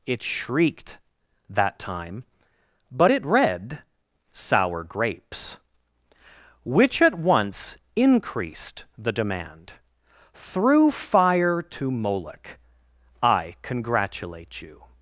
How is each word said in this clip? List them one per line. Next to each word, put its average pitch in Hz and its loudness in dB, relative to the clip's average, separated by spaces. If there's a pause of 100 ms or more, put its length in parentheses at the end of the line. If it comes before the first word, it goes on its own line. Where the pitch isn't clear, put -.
It 123 -4
shrieked - -2 (520)
that 98 0
time, 90 -10 (680)
but 160 4
it 262 0
read 120 0 (480)
'Sour 90 0
Grapes.'" - -6 (1040)
"Which 185 4
at 311 4
once 147 0 (180)
increased 233 0 (120)
the 113 -2
demand 87 -4 (600)
'Through 285 2
Fire 180 2
to 135 -6
Moloch.' 98 -4 (640)
I 90 2
congratulate 101 -4
you." 78 -20 (180)